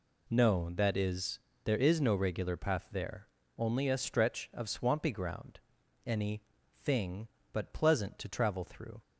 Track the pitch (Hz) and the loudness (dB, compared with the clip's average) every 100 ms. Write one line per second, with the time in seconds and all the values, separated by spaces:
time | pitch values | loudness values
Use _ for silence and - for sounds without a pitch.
0 | _ _ _ 120 120 92 85 87 101 95 | _ _ _ 4 4 4 0 0 2 2
1 | 95 90 - - _ _ - 107 139 165 | 0 0 -6 -10 _ _ -2 4 4 4
2 | 131 98 95 90 90 - 101 92 - 101 | 2 4 2 0 -2 -2 -2 -2 -2 -6
3 | 87 92 - _ _ - 113 120 139 131 | -6 -8 -18 _ _ -4 -2 0 0 -2
4 | - - 113 - - - 113 - 120 151 | 0 2 2 0 -12 -8 -8 -2 0 0
5 | 160 104 87 85 - - _ _ _ _ | -2 -2 -4 -6 -12 -20 _ _ _ _
6 | - 110 104 104 _ _ _ _ - 127 | -4 -2 0 -4 _ _ _ _ -2 0
7 | 92 92 113 _ _ 107 - - 160 143 | 0 -6 -10 _ _ -8 -6 0 2 2
8 | 101 - 104 - 110 92 87 - - 110 | -2 -8 -12 -2 -2 0 -8 -10 -14 -14
9 | _ | _